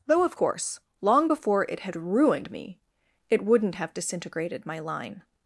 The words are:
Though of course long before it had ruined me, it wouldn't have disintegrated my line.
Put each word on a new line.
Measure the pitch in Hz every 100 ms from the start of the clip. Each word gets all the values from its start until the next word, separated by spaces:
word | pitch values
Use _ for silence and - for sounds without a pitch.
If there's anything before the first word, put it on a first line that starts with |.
| -
Though | 330
of | 349
course | - 160 - - - _ _
long | 190 262 320
before | 302 - 202
it | - 165
had | 190
ruined | 170 170 214 302 143 147
me, | 80 123 185 _ _ _ _ _
it | 180
wouldn't | 196 233 208
have | 170 175
disintegrated | - - 175 170 165 170 -
my | - 160
line. | 156 151 117 101 _ _